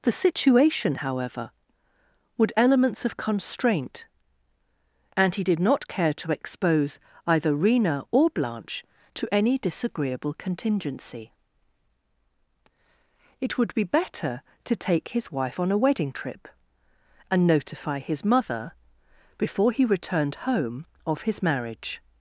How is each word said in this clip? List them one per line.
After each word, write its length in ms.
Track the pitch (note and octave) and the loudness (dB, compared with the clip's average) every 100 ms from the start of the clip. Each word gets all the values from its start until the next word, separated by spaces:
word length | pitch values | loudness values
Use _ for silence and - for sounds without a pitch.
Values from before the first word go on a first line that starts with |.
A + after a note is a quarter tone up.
The 80 | - | 2
situation, 840 | - F#4 - C#4 A#3+ D#4 - F3+ | 2 2 2 4 6 4 2 -2
however, 580 | C3 C#3 C3 B2+ - A#2 _ _ _ _ _ _ _ _ - | -2 -4 -4 -4 -6 -10 _ _ _ _ _ _ _ _ -2
would 160 | A3 | 0
elements 500 | - B3 C4+ B3+ G#3 | 4 4 4 2 0
of 120 | A#3 - | -4 -4
constraint, 880 | - G#3 - - B3 F#3 B2 - - _ _ _ _ _ _ _ _ _ _ - | -4 -2 -4 -2 0 0 -4 -12 -18 _ _ _ _ _ _ _ _ _ _ 0
and 180 | F#3+ | 0
he 80 | F#3 | 0
did 160 | F#3 E3 | 0 2
not 300 | F#3 C#4 - | 2 2 -2
care 240 | - E3 | -2 0
to 200 | D3 E3 | 0 -4
expose 680 | D#3 - - F3+ D#3 C#3+ - _ - - | -4 -4 -2 2 2 0 -4 _ -10 0
either 300 | D#3+ D#3 D3 | 2 2 2
Rena 460 | G3 B3 G3 C#3+ - | 4 4 2 0 0
or 180 | B3 D#4+ | 2 2
Blanche 560 | - B2 A#2 - - - _ _ | 2 -4 -4 -10 -12 -12 _ _
to 200 | - - | -6 0
any 220 | G#3 A3 C4 | 2 2 0
disagreeable 760 | F3+ - A#3 - C#3 B2+ D3 | -2 -2 -4 -2 -4 -2 -6
contingency. 1000 | D3 F#3+ F3 A3 G#3 D3+ C3+ - A#2+ A2 _ _ _ _ _ _ _ _ _ _ _ _ _ _ _ _ _ _ _ _ _ | -4 -6 -4 -2 -2 -2 -4 -6 -8 -16 _ _ _ _ _ _ _ _ _ _ _ _ _ _ _ _ _ _ _ _ _
It 160 | C4 - | -4 0
would 160 | A3+ | 0
be 120 | - | 0
better 580 | G3+ D#4 F4+ - D3 B2 _ _ | 0 0 0 -4 -6 -6 _ _
to 120 | - - | -4 -4
take 320 | - E3+ - | 0 0 0
his 240 | A#3+ - | -6 -4
wife 260 | C#3 C3 - | -4 -4 -2
on 120 | F3+ | 0
a 80 | G3+ | 2
wedding 340 | C4 C#4 C#3+ | 2 2 -4
trip, 340 | - C3+ - - _ _ _ _ _ _ _ _ | -6 -10 -12 -20 _ _ _ _ _ _ _ _
and 160 | F#3 F3 | 4 6
notify 520 | D#3 - D3 - C#3 | 4 2 -8 -6 -6
his 240 | - D3+ | -4 -2
mother, 520 | G3+ B3+ - A#2 A#2 - _ _ _ _ _ - | 2 2 2 -6 -8 -14 _ _ _ _ _ -6
before 320 | A3 - G#3+ | -4 2 0
he 160 | A3+ B3 | 2 2
returned 580 | F#3+ - E3+ D3 - - | 0 0 0 0 -2 -2
home, 380 | A#3+ A#2+ B2 E3 _ - | -2 -2 -6 -12 _ -4
of 160 | D3+ | -2
his 180 | - G#3 | -2 0
marriage. 640 | E3+ C#3 A#2 A2+ - - _ _ | 0 0 -4 -8 -10 -12 _ _